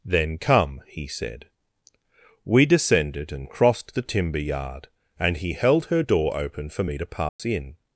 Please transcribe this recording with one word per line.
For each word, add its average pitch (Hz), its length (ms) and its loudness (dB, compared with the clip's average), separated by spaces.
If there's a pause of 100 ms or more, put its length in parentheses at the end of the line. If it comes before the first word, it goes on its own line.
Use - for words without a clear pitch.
"Then 80 340 0
come," 80 500 2
he 76 180 -10
said. 62 400 -10 (960)
We 123 220 6
descended 78 680 2
and 67 180 -10
crossed - 440 2
the 127 80 -2
timber 85 380 -2
yard, 67 480 -6 (320)
and 87 180 0
he 87 160 -4
held 143 320 2
her 165 160 0
door 80 380 0
open 73 320 -6
for - 160 -4
me 76 160 -4
to 82 60 -6
pass - 400 -8
in. 76 320 -6 (180)